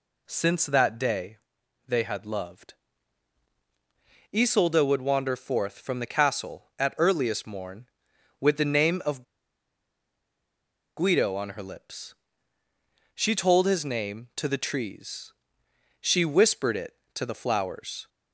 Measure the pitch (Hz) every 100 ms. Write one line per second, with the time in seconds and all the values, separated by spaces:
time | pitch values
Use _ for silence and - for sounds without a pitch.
0 | _ _ _ - 170 175 - 139 123 113
1 | 123 101 92 110 _ _ _ _ - 120
2 | 113 101 107 107 87 90 - _ _ _
3 | _ _ _ _ _ _ _ _ _ _
4 | _ _ _ 208 240 214 175 156 143 139
5 | 131 139 131 127 - 123 101 - - 127
6 | 120 - 147 - 90 78 _ - 135 -
7 | 175 175 120 107 110 101 92 98 123 _
8 | _ _ _ _ 139 147 147 147 156 180
9 | 151 135 123 _ _ _ _ _ _ _
10 | _ _ _ _ _ _ _ _ _ -
11 | 185 160 107 95 101 104 95 90 _ -
12 | - _ _ _ _ _ _ _ _ _
13 | _ - - 220 180 175 185 185 147 117
14 | 104 107 120 - 147 135 - 139 107 98
15 | - - - _ _ _ _ _ _ _
16 | - 185 165 147 220 - 127 104 85 _
17 | _ - 120 110 127 107 95 85 - -
18 | - _ _